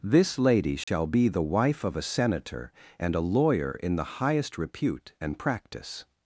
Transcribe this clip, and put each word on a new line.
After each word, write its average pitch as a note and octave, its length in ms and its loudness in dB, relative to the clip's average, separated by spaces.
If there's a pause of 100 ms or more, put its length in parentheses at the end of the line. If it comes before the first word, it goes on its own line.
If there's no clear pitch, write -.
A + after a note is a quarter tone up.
This D3 360 4
lady G#2 380 4
shall E2 280 0
be A#2+ 220 2
the F2+ 160 0
wife A2 400 0
of F2+ 120 -2
a D#2 60 -2
senator D#2 720 -2 (260)
and F2 160 -2
a E2+ 60 0
lawyer F2+ 540 2 (100)
in F2 140 0
the D2+ 200 -6
highest C#3+ 400 -2
repute E2 640 -4
and D2+ 160 -4
practice. - 680 -6 (200)